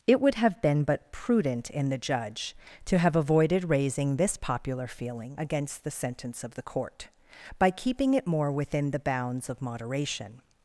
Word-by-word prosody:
It 250 Hz, +3 st, +8 dB
would 275 Hz, 0 st, +5 dB
have 225 Hz, -5 st, +3 dB
been 150 Hz, -1 st, +4 dB
but 145 Hz, 0 st, -1 dB
prudent 135 Hz, -, 0 dB
in 140 Hz, -2 st, -1 dB
the 135 Hz, -, -1 dB
judge 115 Hz, -4 st, -3 dB, 0.3 s
to 190 Hz, -, +3 dB
have 175 Hz, -2 st, +4 dB
avoided 160 Hz, +3 st, +4 dB
raising 140 Hz, -1 st, +2 dB
this 185 Hz, +7 st, +2 dB
popular 130 Hz, 0 st, -4 dB
feeling 120 Hz, +3 st, -9 dB
against 150 Hz, -2 st, -4 dB
the 150 Hz, -, -4 dB
sentence 125 Hz, -4 st, -6 dB
of 120 Hz, -, -10 dB
the -, -, -9 dB
Court, -, -, -7 dB, 0.5 s
by 185 Hz, -1 st, +7 dB
keeping 255 Hz, +7 st, +1 dB
it 265 Hz, -, +2 dB
more 155 Hz, -4 st, +1 dB
within 145 Hz, 0 st, -1 dB
the 145 Hz, -, -2 dB
bounds 125 Hz, -2 st, -2 dB
of 130 Hz, +1 st, -8 dB
moderation. 120 Hz, -1 st, -5 dB
145 Hz, 175 wpm, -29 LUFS, 125-165 Hz, 0.5 s, It